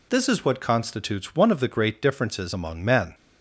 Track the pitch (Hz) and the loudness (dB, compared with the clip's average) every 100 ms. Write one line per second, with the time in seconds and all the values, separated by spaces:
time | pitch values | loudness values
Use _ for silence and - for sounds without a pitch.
0 | _ 339 240 220 143 127 - 117 113 110 | _ 0 2 0 0 0 0 0 0 -8
1 | - 101 - 156 226 165 127 - 110 - | -6 -6 -4 2 4 4 0 0 0 2
2 | 139 - 117 - 90 95 82 82 101 127 | -2 0 -4 -4 -6 -6 -6 -6 2 2
3 | 85 - _ _ | 0 -12 _ _